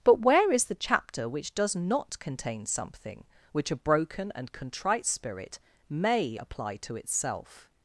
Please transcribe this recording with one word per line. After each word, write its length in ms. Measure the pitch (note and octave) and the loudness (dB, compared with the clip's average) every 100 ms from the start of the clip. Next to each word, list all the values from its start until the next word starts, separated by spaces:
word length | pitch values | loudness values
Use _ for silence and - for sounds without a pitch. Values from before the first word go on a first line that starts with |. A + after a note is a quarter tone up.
But 160 | - A#3+ | 8 8
where 300 | A#3 D#4 G#4 | 8 6 6
is 140 | B3 | 2
the 100 | - | 0
chapter 540 | F#3+ - - - - A#2 | -4 0 0 0 -6 -6
which 240 | C#3+ - | -6 -6
does 220 | - G#3 | -2 0
not 420 | F#3 F3 B3+ - - | 0 0 -2 -4 -10
contain 460 | - C3 B2+ A2 | -8 -6 -6 -6
something 600 | G#2 - F#2 - G#2+ G#2+ - _ _ | -6 -6 -6 -12 -14 -14 -20 _ _
which 200 | D3+ C#3+ | -4 -2
a 60 | C#3+ | -2
broken 540 | - D3+ D#3+ - F#2+ | 4 4 2 -6 -8
and 180 | - B2+ | -8 -12
contrite 540 | - C3 - F#3+ A3+ - | -10 -12 -4 0 0 -2
spirit 520 | - A#2 F#2 - - _ _ _ | -6 -6 -8 -10 -16 _ _ _
may 500 | D3 G#3 A#3+ C#3+ A2 | -2 2 2 0 -6
apply 380 | - - G#2+ G2+ | -10 -8 -8 -8
to 180 | - A2+ | -10 -10
itself? 760 | - - C3+ G2 - - - _ | -6 -4 -4 -6 -10 -20 -20 _